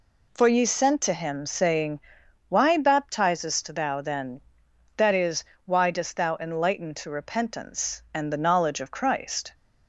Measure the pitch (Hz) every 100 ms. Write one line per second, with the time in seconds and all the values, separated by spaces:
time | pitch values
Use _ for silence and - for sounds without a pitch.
0 | _ _ _ - 240 240 240 - 262 294
1 | - 165 160 143 147 - 175 160 151 147
2 | - - - _ _ 190 285 339 277 277
3 | 277 - 190 170 160 - - 156 151 139
4 | 143 143 131 123 _ _ _ _ _ -
5 | 214 190 175 156 - _ - 180 180 175
6 | 170 - 170 165 165 165 170 202 165 147
7 | 165 147 - 226 233 147 - - - -
8 | - 156 151 147 165 180 160 - 131 -
9 | 262 - - - - _ _ _